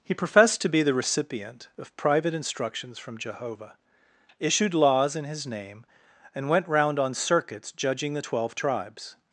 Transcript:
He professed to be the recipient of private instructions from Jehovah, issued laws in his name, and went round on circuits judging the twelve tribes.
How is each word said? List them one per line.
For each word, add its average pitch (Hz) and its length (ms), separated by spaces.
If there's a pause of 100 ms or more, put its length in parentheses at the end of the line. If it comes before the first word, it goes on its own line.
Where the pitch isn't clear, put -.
He - 100
professed 208 480
to 185 80
be 156 140
the 143 100
recipient 127 840
of - 180
private 156 380
instructions 123 680
from 117 180
Jehovah, 107 580 (640)
issued 170 340
laws 143 420
in 151 100
his 147 220
name, 104 380 (480)
and 139 160
went 170 180
round 151 320
on 131 140
circuits 135 580
judging 143 420
the 147 80
twelve 117 360
tribes. 113 600 (160)